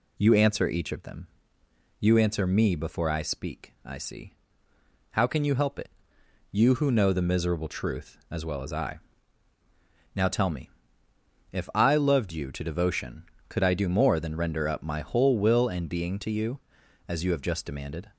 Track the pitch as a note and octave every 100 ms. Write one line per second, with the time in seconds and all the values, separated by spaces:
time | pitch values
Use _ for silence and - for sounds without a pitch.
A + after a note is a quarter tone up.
0 | _ _ G#2 G#2+ G#2+ - E2 D2+ E2 -
1 | - E2+ E2+ _ _ _ _ _ _ _
2 | A2 A2+ G#2+ G#2 F#2 G2 A2 E2 D#2+ -
3 | D#2+ D#2 D#2 - F2 C2 - _ - C#2
4 | - A1+ G2+ _ _ _ _ _ _ _
5 | _ - B2 D#3 D3 B2+ C#3+ - - _
6 | _ _ _ _ _ G2+ A#2+ B2+ D3 A#2
7 | G2 F#2 F2 F2+ F2 E2+ D#2 - F2 C2+
8 | - - _ E2+ D#2+ C#2+ C2+ D#2 D2+ -
9 | _ _ _ _ _ _ _ _ _ _
10 | _ F#2+ F#2+ - F#2+ C#2 - _ _ _
11 | _ _ _ _ _ F#2+ - G#2 B2 D3+
12 | C#3 C#3 G2 E2 C2+ - D#2+ D#2 F2+ -
13 | B1 C#2 - _ _ G#2+ F#2 F#2 F#2+ F#2
14 | C3 E2 D#2 D#2+ E2+ D#2 D2+ D2+ D#2 D2+
15 | D2+ A#2+ C#3 A2+ G#2 A#2 B2 F2+ D#2+ F2
16 | F2 F#2+ - G#2+ A2 C#3 _ _ _ _
17 | - E2+ F2+ D#2+ F2 E2 - D2 C#2+ D#2+
18 | F#2+